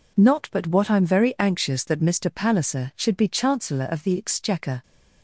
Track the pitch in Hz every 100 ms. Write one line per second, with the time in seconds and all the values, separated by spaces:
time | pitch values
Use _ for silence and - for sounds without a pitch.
0 | _ - 214 294 - 185 175 180 208 208
1 | 175 185 240 - 202 180 - 131 - 151
2 | 160 175 180 - 220 208 - 135 127 -
3 | - 190 220 - 262 269 - 135 131 156
4 | 196 180 - - - 180 - 127 _ _
5 | _ _